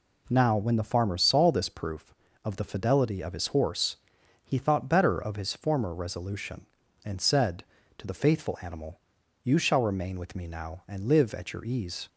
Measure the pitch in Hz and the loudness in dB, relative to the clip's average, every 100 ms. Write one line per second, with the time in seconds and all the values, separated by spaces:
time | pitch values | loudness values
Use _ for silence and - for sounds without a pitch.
0 | _ _ - 123 123 107 113 113 107 120 | _ _ 0 4 4 4 2 0 2 2
1 | 110 85 - 135 170 127 - - 82 80 | 2 2 2 6 4 2 -4 -6 -6 -6
2 | _ _ _ _ 110 98 101 101 113 139 | _ _ _ _ -8 -4 -6 -2 2 2
3 | 117 98 80 - - 143 98 - - - | 2 -2 -6 -6 -2 0 0 -2 -6 -6
4 | _ _ _ _ _ 131 139 147 131 170 | _ _ _ _ _ -2 2 0 2 2
5 | 165 85 110 104 95 - 151 147 98 85 | 4 0 -4 -6 -6 -6 -2 0 -2 -4
6 | 87 87 92 101 - - - _ _ _ | -6 -6 -6 -6 -8 -12 -16 _ _ _
7 | 107 95 - 143 110 87 - _ _ - | -10 -2 2 4 2 -2 -16 _ _ -12
8 | 98 92 143 160 - - 87 82 78 - | -10 2 2 2 -2 -6 -8 -8 -10 -12
9 | _ _ _ _ 123 156 - 143 113 95 | _ _ _ _ 2 2 4 4 4 0
10 | 90 92 87 92 85 82 80 82 - 101 | -2 -6 -6 -8 -8 -8 -8 -10 -10 -8
11 | 104 156 113 87 85 92 113 127 90 - | 4 4 4 -2 -8 -8 -4 -4 -4 -8
12 | - | -12